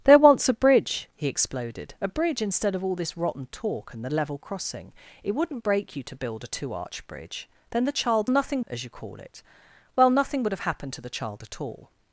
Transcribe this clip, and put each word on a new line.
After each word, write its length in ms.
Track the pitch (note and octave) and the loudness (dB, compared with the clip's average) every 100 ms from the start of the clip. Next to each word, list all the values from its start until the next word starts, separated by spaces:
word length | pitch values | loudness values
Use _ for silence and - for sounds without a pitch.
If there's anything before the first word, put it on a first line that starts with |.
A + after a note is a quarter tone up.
"There 140 | - C#4+ | 10 10
wants 320 | D4 C4 - | 10 8 2
a 60 | |
bridge," 520 | A#3 C4+ B3+ B2+ - - | 4 6 6 4 -8 -8
he 140 | _ C#3+ | _ -4
exploded. 640 | - - C3+ A#2+ A2+ D2 - | -2 -4 -4 -8 -8 -12 -8
"A 60 | G3 | -6
bridge 340 | D4+ E4+ C4+ | -2 -2 -2
instead 320 | G#3 - G#3 | -4 -2 -2
of 100 | F#3 | -2
all 120 | F#3+ | -2
this 200 | F3 E3+ | -2 -4
rotten 300 | - E3+ - C3 | -2 -4 -4 -12
talk 420 | - A3 B2 - | -6 -4 -4 -8
and 100 | A#2 | -10
the 60 | B2 | -4
level 300 | D3+ D3 C#3+ | -2 -2 -6
crossing. 540 | - G3 - G#2+ F#2 - - - | -8 -8 -8 -10 -14 -20 -20 -8
It 100 | - | -4
wouldn't 280 | A3+ E4 B3+ | -2 -4 -4
break 340 | G#3+ G3+ - | 0 0 -2
you 60 | C#3+ | -10
to 140 | - | -10
build 280 | C3+ B2 A2 | -8 -8 -6
a 40 | A#2 | -8
two 260 | - C3+ | -8 -6
arch 320 | F#2 F2 - | -6 -8 -12
bridge. 420 | - C#2 D#2+ - - _ _ | -14 -14 -12 -14 -14 _ _
Then 160 | A#3 | -2
the 60 | B3+ | 0
child's 400 | - B3+ A3 G#3+ | -2 0 0 2
nothing, 320 | C4 C4+ C4+ A#3+ | 0 0 -4 -4
as 180 | A#2 B2 | -8 -10
you 40 | |
call 300 | - G2+ G2+ | -12 -12 -12
it 240 | - - _ - - - _ - | -18 -20 _ -20 -20 -20 _ 4
well, 140 | B3+ | 6
nothing 320 | C4 C4+ C#4 | 6 0 -2
would 120 | A3 | -2
have 80 | G3 | -2
happened 320 | F#3 D3+ C#3 | -4 -6 -8
to 80 | B2+ | -10
the 80 | A#2+ | -10
child 340 | - A2+ G#2 | -6 -8 -8
at 160 | A2 - | -14 -8
all." 320 | C#3 G#2+ - _ _ | -8 -8 -18 _ _